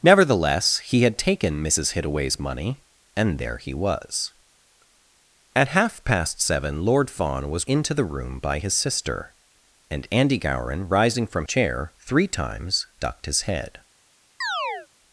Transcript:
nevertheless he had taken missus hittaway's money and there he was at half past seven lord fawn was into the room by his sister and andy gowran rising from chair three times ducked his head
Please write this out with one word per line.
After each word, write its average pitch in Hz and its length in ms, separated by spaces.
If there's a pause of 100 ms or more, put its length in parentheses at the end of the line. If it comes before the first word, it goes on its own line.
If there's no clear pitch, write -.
nevertheless 131 760
he 123 240
had 113 140
taken 87 440
missus 78 320
hittaway's 73 460
money 71 420 (340)
and 101 220
there 58 200
he 67 160
was - 600 (1200)
at 135 160
half 208 360
past 87 360
seven 73 420
lord 127 260
fawn 71 400
was 82 200
into 147 260
the 139 100
room 65 340
by 71 200
his 92 160
sister - 640 (560)
and 69 220
andy 131 260
gowran 73 500
rising 110 380
from 82 200
chair 78 560
three 160 280
times 62 600 (140)
ducked - 240
his - 180
head 71 380 (1300)